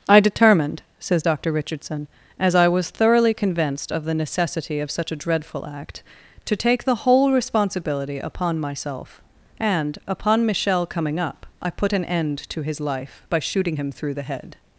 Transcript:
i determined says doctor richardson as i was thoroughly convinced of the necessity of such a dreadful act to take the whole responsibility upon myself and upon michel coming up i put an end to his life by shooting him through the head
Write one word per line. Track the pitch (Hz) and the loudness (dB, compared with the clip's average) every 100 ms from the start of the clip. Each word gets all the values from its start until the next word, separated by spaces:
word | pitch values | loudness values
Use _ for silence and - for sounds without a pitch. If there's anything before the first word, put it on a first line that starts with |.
| - | 8
i | 208 | 6
determined | 202 - 226 185 147 165 _ _ | 6 4 6 6 2 -6 _ _
says | - 170 | -2 0
doctor | 165 151 170 | 2 -2 -2
richardson | 156 - 156 - 151 151 _ _ - | -4 -4 -8 -6 -8 -8 _ _ -2
as | 185 | 2
i | 180 175 | 6 4
was | 180 175 | 2 -2
thoroughly | - 220 233 233 | 2 4 6 4
convinced | 220 196 170 151 139 - | 2 0 0 -2 -2 -4
of | 165 | -4
the | 156 | -2
necessity | 160 156 - 170 - - 147 | -2 -2 -2 -2 -4 -4 -4
of | 147 | -4
such | - 165 | -4 -6
a | 156 | -6
dreadful | 170 165 156 147 - | -2 -2 -2 -10 -8
act | 143 151 - - - - - | -10 -12 -16 -20 -20 -20 -18
to | - | -4
take | 202 240 247 | 0 2 0
the | - 240 | 0 0
whole | 254 254 269 | 4 6 6
responsibility | 262 - 214 202 185 165 143 139 139 | 2 2 0 0 -2 -4 -4 -4 -6
upon | 156 - 175 160 | -6 -2 -2 0
myself | 143 143 147 135 - - _ _ _ - | -4 -6 -6 -8 -10 -20 _ _ _ -4
and | 220 180 147 - - | -2 0 -2 -6 -8
upon | 190 214 220 | -2 2 2
michel | 226 202 - 185 175 | 2 0 0 0 0
coming | 170 156 160 | -2 -2 -2
up | 160 - - _ | -4 -6 -20 _
i | 180 | -8
put | - 202 | -2 0
an | 196 | 0
end | - 175 156 143 - | -2 -2 -2 -4 -6
to | - | -6
his | 147 151 | -6 -4
life | 147 135 147 - - | -4 -4 -8 -16 -4
by | 160 | -2
shooting | - 196 170 | 0 -2 0
him | 147 143 | -2 -6
through | - 147 | -6 -6
the | 139 | -6
head | 131 135 - - _ | -6 -8 -10 -20 _